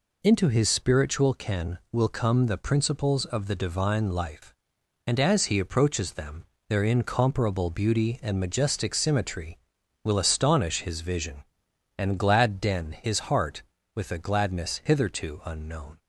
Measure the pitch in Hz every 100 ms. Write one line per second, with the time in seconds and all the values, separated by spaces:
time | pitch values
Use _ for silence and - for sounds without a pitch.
0 | _ _ 190 226 147 113 107 - - 127
1 | 143 - 135 - - 92 85 90 _ 117
2 | 110 - 113 123 123 95 - 143 143 143
3 | 143 139 - 113 98 98 92 90 98 107
4 | 107 87 80 76 - _ _ _ _ _
5 | - 120 147 208 - 101 92 123 147 -
6 | 95 - 76 76 - _ _ 104 104 123
7 | - - 131 131 113 95 87 85 104 113
8 | 110 127 113 95 92 123 143 - 110 -
9 | 156 139 - - 80 - _ _ _ _
10 | 110 101 85 - 139 143 85 - 92 82
11 | 80 87 78 71 - _ _ _ _ -
12 | 98 95 101 107 123 95 107 92 80 78
13 | 113 104 - 139 76 - - _ _ -
14 | - 85 98 104 101 90 82 - - 151
15 | 113 - 80 73 - 80 78 82 73 78